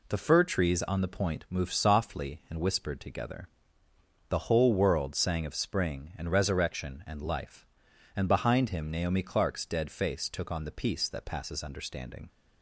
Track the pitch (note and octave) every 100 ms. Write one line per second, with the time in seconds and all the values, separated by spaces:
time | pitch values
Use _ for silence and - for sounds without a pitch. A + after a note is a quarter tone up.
0 | - G#2 - E3+ F3+ - F2 F2 F2+ F#2+
1 | F#2 - F#2 D2+ - F#2 F2+ - G#2 G#2
2 | - - C#2 D2+ _ D#2+ F#2 - - C#2
3 | - - A#1 - - _ _ _ _ _
4 | _ _ _ F2 - A#2 B2+ F#2+ G2 E2
5 | C#2 - - E2 D#2 - - G2 F2 C#2
6 | D2+ F2 E2+ F#2 G2 F2+ E2+ - D2 C#2
7 | - D2 D#2 D2+ - - _ _ _ _
8 | - - F#2+ F#2 A#2+ B2 B2 F2 D#2 E2
9 | F2 F#2 - A2 E2+ - - E2 D#2 -
10 | F2+ C2+ - - E2 D#2+ D2+ - A#2+ D#2+
11 | - - - D2+ - D2+ D2 C#2 - C2+
12 | A#1+ - E2 _ _ _